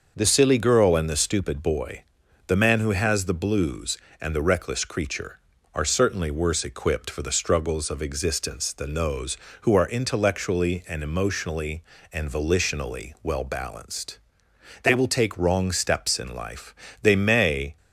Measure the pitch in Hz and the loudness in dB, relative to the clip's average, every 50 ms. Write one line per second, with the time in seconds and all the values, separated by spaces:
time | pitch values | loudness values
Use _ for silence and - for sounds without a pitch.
0 | _ _ _ 113 110 - - - 139 131 135 120 107 120 123 113 104 92 82 82 | _ _ _ 0 2 2 6 6 6 6 6 4 4 4 6 6 6 6 6 4
1 | 80 78 76 71 - - - 101 90 - 73 71 - 87 78 69 62 - - - | 2 0 0 -2 -2 0 0 -2 -2 -2 -6 -2 -2 -2 -2 -2 -4 -8 -12 -16
2 | _ _ _ _ _ _ _ _ _ - 92 95 110 113 113 110 110 110 101 92 | _ _ _ _ _ _ _ _ _ 0 2 4 4 4 4 2 2 0 0 2
3 | 117 110 107 101 92 90 90 82 101 101 107 104 87 71 58 52 - - - - | 2 2 2 0 0 -2 -4 -2 0 0 2 2 2 0 -2 -6 -8 -8 -8 -10
4 | - - - _ - 80 78 76 73 90 92 87 - - 65 - - - - 90 | -12 -20 -18 _ -8 -4 -2 0 2 2 2 2 0 -6 -6 -6 -6 -6 -6 -6
5 | 71 65 - - - - - _ _ _ _ _ _ _ _ 78 78 - - - | -6 -6 -6 -8 -10 -12 -16 _ _ _ _ _ _ _ _ -4 -2 0 2 2
6 | 127 117 - 98 85 76 73 76 85 87 78 - - 69 - - - 85 69 - | 2 2 2 -2 -4 -2 -2 0 0 0 0 0 -4 -6 -10 -2 0 0 0 0
7 | - - - - 69 65 - - - - 90 82 80 82 80 78 73 - 78 71 | -4 -10 -8 -8 -6 -4 -4 -4 0 2 0 2 2 -2 -4 -4 -4 -6 -4 -6
8 | 76 71 - 71 73 82 78 - - 76 71 69 - - - - 71 71 76 82 | -6 -6 -4 -2 -2 -2 -2 -2 -4 -6 -6 -6 -6 -8 -6 -8 -8 -6 -2 -2
9 | 82 78 69 65 64 65 - - - - - - - 120 104 92 85 - 117 120 | -2 -2 -4 -6 -6 -8 -8 -10 -12 -20 -20 -2 2 4 6 6 4 4 0 -4
10 | 131 - - 107 104 101 98 - - - 92 90 87 87 87 87 - - 85 78 | -2 -2 0 2 2 2 2 0 -4 -2 0 2 2 0 0 -4 -6 -8 -6 -6
11 | 76 76 80 92 98 101 95 - - 87 78 80 78 76 78 78 _ _ - - | -4 -4 -2 0 0 0 -2 -2 -6 -4 -4 -4 -4 -6 -8 -10 _ _ -20 -20
12 | - _ - 80 78 71 64 76 76 80 90 92 - - 73 73 65 60 60 64 | -20 _ -8 -6 -6 -4 -4 -2 0 2 2 2 2 -2 -4 -6 -6 -8 -8 -10
13 | - 71 - _ - 78 76 67 65 67 69 65 65 60 55 57 - - - - | -12 -16 -18 _ -6 -4 -4 -4 -4 -6 -6 -8 -8 -8 -10 -14 -14 -12 -10 -10
14 | - - - _ _ _ _ _ _ _ _ _ _ - - - - 127 127 123 | -10 -12 -14 _ _ _ _ _ _ _ _ _ _ -20 -20 -2 0 2 2 2
15 | 131 - - 127 113 101 - - 87 87 90 95 92 92 87 - - - 82 - | 2 0 2 0 0 0 0 0 2 2 2 2 0 0 -2 -2 0 -2 -2 -2
16 | - - - - 60 62 60 60 57 55 58 - - - _ - - - - _ | 0 -4 -4 -4 -6 -8 -10 -10 -10 -10 -12 -14 -18 -20 _ -20 -20 -20 -20 _
17 | - 107 101 98 101 104 113 120 104 80 71 69 71 73 - _ _ _ | 4 4 4 6 4 4 4 4 4 2 2 0 -4 -6 -10 _ _ _